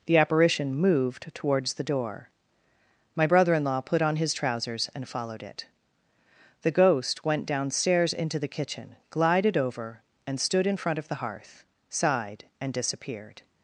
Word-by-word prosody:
The 165 0 +5
apparition 155 -3 +4
moved 150 -3 +1
towards 135 -3 -1
the 150 - -6
door: 130 -8 -4 0.9
my 160 -1 +3
brother 180 0 +6
in 155 -2 +1
law 130 -1 -1
put 165 +5 -1
on 155 0 +2
his 155 -1 0
trousers 115 -4 -2
and 130 -3 -9
followed 115 -2 -8
it. - - -11 1.0
The 165 - +1
ghost 180 -8 +4
went 155 -1 -1
downstairs 155 +5 +1
into 160 -2 -3
the 145 -1 -4
kitchen, 135 -4 -8
glided 175 +5 +3
over 115 -4 -3 0.2
and 135 -1 -5
stood 185 +7 +2
in 200 0 +1
front 165 -4 -3
of 155 - -7
the 150 - -4
hearth, 120 -7 -10 0.2
sighed 105 +1 -1 0.2
and 135 0 -5
disappeared. 125 -3 -5
145 Hz, 160 wpm, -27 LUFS, 130-165 Hz, 1.0 s, brother